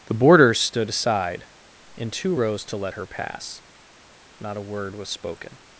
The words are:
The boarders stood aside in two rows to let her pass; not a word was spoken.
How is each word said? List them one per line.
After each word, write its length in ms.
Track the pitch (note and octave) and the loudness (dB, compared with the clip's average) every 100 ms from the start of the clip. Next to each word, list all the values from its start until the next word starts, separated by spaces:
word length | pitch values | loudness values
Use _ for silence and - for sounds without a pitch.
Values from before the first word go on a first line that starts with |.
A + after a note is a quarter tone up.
| - | -6
The 60 | |
boarders 460 | A2 C3+ F3 B2+ A2+ | 4 8 10 8 6
stood 300 | - A#2+ G#2+ | -2 -2 -2
aside 560 | - A#2+ G#2 F2 F2+ - - - - - | -2 0 0 -2 -6 -14 -20 -20 -20 -20
in 160 | - A2+ | -10 -8
two 240 | - F#3+ | -4 -2
rows 320 | E3 A2 G#2 - | 0 0 -2 -6
to 100 | G#2 | -8
let 180 | G2 | -8
her 140 | - F#2 | -8 -12
pass; 540 | - - - - - - - - - - - - - | -10 -10 -10 -14 -16 -20 -20 -20 -20 -20 -20 -20 -14
not 180 | G#2 G#2 | -10 -10
a 40 | |
word 340 | G2+ G#2 G2 | -8 -8 -8
was 140 | G2+ F#2+ | -10 -10
spoken. 480 | - F2 E2 - - - | -10 -10 -10 -14 -20 -20